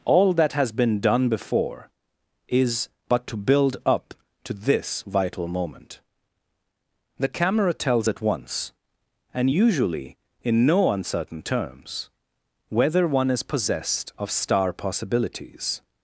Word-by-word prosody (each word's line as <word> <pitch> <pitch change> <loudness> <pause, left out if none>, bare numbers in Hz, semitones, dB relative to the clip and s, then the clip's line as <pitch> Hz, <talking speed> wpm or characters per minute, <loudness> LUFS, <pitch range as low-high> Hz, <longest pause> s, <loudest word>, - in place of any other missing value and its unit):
All 185 +2 +6
that 160 -3 +3
has 140 -5 +1
been 110 -2 +1
done 125 +4 +3
before 110 -3 -2 0.6
is 125 -3 +1 0.2
but 120 0 +1
to 110 - -6
build 135 +5 +3
up - - +1 0.3
to - - -5
this 105 +8 0
vital 95 -3 -1
moment. 85 -5 -6 1.2
The 135 - +1
camera 185 +2 +1
tells 120 -7 +1
at 110 0 -1
once 80 - -2 0.6
and 125 +1 +2
usually 135 - +2 0.3
in 115 0 +3
no 185 +7 +5
uncertain 95 -4 -4
terms - - -5 0.6
whether 175 +3 +3
one 130 -3 +2
is 125 - 0
possessed - - -1
of - - -5
star 95 -2 +1
possibilities. 100 +4 -3
125 Hz, 125 wpm, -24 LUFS, 100-140 Hz, 1.2 s, All